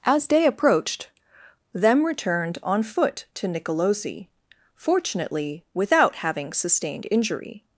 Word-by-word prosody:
As 285 +3 +3
day 305 +1 +4
approached 285 +2 +1 0.6
them 235 +7 +4
returned 170 - -2
on 200 +4 0
foot 275 +6 -2
to 200 - -5
Nicolosi, 180 +4 -3 0.5
fortunately 165 - -2
without 200 - +4
having 155 -2 -4
sustained 165 -3 +1
injury. 225 0 -2
205 Hz, 110 wpm, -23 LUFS, 170-280 Hz, 0.6 s, day